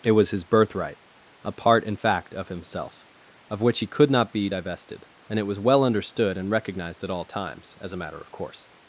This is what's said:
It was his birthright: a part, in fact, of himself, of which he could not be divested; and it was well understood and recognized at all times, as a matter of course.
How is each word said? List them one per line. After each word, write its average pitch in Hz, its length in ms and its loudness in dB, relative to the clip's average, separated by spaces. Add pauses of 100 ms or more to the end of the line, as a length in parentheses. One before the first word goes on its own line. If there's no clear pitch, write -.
It 117 80 4
was 107 200 6
his 95 120 -2
birthright: 92 540 2 (460)
a 104 80 -6
part, 117 320 4
in 104 120 -4
fact, 98 400 -2
of 98 160 -8
himself, 85 580 -12 (440)
of 104 100 -6
which 117 200 2
he 107 80 -2
could 143 240 4
not 120 200 2
be 101 180 -2
divested; 90 600 -8 (220)
and 107 100 -2
it 104 40 0
was 101 180 -4
well 131 240 4
understood 104 520 0
and 95 140 -4
recognized 92 520 -4
at 92 80 -8
all 87 140 -4
times, - 560 -10
as 95 120 -10
a 92 40 -10
matter 78 220 -10
of - 120 -18
course. - 360 -12 (220)